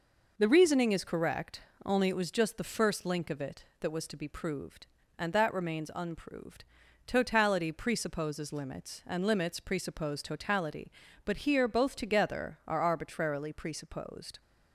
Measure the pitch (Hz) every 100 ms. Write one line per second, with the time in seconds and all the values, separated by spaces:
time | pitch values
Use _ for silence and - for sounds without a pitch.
0 | _ _ _ - 214 320 359 269 240 190
1 | - 170 165 - - - - _ - 196
2 | 190 185 175 - 220 - 170 - 220 -
3 | 180 180 160 143 139 - - _ 165 156
4 | - 147 147 - 170 143 80 - - _
5 | _ - 170 208 220 185 170 160 151 -
6 | 170 160 - - - - - - - _
7 | - 247 247 226 208 190 160 151 247 220
8 | 170 - 156 147 147 147 135 165 - -
9 | - 180 196 214 170 - - 185 - -
10 | 151 147 - 151 - 202 160 - - -
11 | - - - 196 294 277 247 233 269 -
12 | 208 208 180 - 73 156 - 156 170 160
13 | 156 - 156 143 151 - 170 151 - 160
14 | - - - - _ _ _